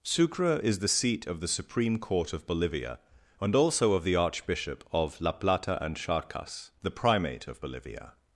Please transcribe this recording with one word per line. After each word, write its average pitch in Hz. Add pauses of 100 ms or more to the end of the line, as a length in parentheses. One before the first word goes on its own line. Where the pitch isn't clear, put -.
Sucre 170
is 107
the 98
seat -
of 82
the 85
supreme 113
court 90
of 82
Bolivia, 78 (400)
and 101
also 131
of 87
the 92
archbishop 85
of 80
La 82
Plata 92
and 80
Charcas, - (120)
the 95
primate 90
of 62
Bolivia. 64 (220)